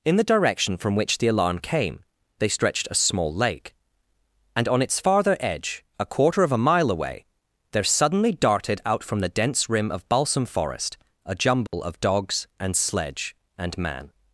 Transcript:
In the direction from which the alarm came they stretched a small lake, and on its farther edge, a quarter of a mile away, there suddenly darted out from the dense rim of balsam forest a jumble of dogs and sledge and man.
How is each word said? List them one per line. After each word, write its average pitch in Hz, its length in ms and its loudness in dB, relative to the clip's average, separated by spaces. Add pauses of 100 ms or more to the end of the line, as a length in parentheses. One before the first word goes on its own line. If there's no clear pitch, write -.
In 160 120 2
the 220 80 4
direction 156 540 2
from 101 180 0
which - 240 0
the 117 80 2
alarm 90 320 2
came 107 440 -4 (360)
they 107 80 0
stretched - 420 0
a - 60 -8
small 85 360 0
lake, 98 440 -4 (800)
and 117 120 0
on 123 140 2
its - 180 -2
farther 196 440 2
edge, - 420 -6 (140)
a 98 80 -2
quarter 165 360 2
of 147 120 4
a 120 40 2
mile 151 320 4
away, 73 360 -4 (460)
there 104 120 2
suddenly 196 480 2
darted 107 540 2
out 113 180 -2
from 107 160 -2
the 90 80 0
dense 117 400 -2
rim 107 240 0
of 92 160 -8
balsam 131 380 0
forest 73 520 -4 (280)
a 95 100 -4
jumble 117 480 0
of 85 160 -8
dogs 98 480 0 (120)
and 95 160 -2
sledge - 600 -4 (220)
and 87 200 -4
man. 71 320 -6 (240)